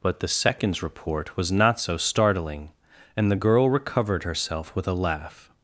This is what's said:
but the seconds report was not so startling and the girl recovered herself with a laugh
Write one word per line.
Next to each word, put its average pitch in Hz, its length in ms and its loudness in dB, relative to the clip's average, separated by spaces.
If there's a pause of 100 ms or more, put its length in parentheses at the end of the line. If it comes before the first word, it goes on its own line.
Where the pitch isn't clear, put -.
but 92 180 -2
the - 80 -4
seconds - 540 0
report 78 560 -6
was 87 140 -2
not 107 280 4
so 85 180 -4
startling 80 720 0 (440)
and 104 160 2
the 101 40 4
girl 110 340 4
recovered 113 560 0
herself 80 500 -6
with 95 140 -2
a 92 60 0
laugh 82 560 -4 (140)